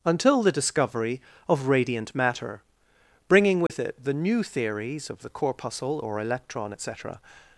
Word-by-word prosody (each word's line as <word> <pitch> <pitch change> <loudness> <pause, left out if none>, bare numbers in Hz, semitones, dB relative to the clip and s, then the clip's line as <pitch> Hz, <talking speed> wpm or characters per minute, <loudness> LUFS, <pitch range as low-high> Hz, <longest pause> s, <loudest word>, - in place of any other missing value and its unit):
Until 245 +11 +5
the 190 -4 +5
discovery 130 -5 0 0.3
of 145 -6 +2
Radiant 125 -4 +1
Matter 125 -2 -1 0.6
(bringing 190 -1 +7
with 170 - -1
it 130 - -6
the 140 +1 -1
new 205 +10 +1
theories 125 - -4
of - - -15
the - - -12
Corpuscle 145 +4 -4
or 105 -1 -5
Electron, 115 -2 -5
et 100 - -13
cetera) - - -9
135 Hz, 150 wpm, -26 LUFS, 120-170 Hz, 0.6 s, bringing